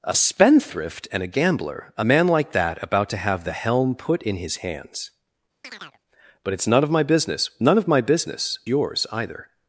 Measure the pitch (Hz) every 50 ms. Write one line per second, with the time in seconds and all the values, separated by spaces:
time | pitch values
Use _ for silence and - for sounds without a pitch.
0 | - - 101 - - - - - 190 254 302 285 - - - 82 78 82 - -
1 | - - - 98 92 92 90 131 160 185 170 113 87 73 71 - - - _ -
2 | 110 113 135 156 175 180 170 156 143 - - 98 85 85 85 - - - 104 101
3 | 104 - - 95 92 104 95 90 85 87 87 - - 113 120 127 131 131 127 -
4 | - - 165 170 - 110 98 90 85 80 - - - 92 80 69 - - - -
5 | - - _ _ _ _ _ _ _ _ _ _ - 254 233 202 180 147 _ _
6 | _ _ _ _ _ - _ _ _ 95 95 92 - 110 113 131 147 147 160 160
7 | 151 139 160 160 - - 73 - - - _ _ 113 139 185 220 185 175 151 131
8 | 117 120 151 165 - - - - - - - - _ 113 127 147 120 76 - -
9 | - - 107 113 113 87 80 - - _ _ _ _